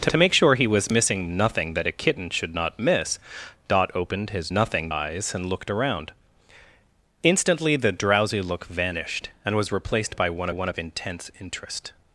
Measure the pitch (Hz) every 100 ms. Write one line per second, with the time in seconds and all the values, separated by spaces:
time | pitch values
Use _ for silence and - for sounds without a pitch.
0 | - 156 180 - 160 127 120 104 - 113
1 | - 98 85 90 110 - 80 82 85 -
2 | - 143 87 - 85 82 82 - 127 143
3 | 80 - - - - - - 98 92 92
4 | 90 92 104 101 80 95 113 82 80 78
5 | 76 85 - 101 92 92 - 104 135 90
6 | 76 - _ _ _ - - _ _ _
7 | _ _ 165 190 - 160 160 147 117 92
8 | 104 101 107 104 92 87 - 87 90 85
9 | 78 - - _ 107 107 104 98 - 113
10 | 107 - 90 85 90 87 92 87 82 -
11 | 101 85 - - 92 - - - - _
12 | _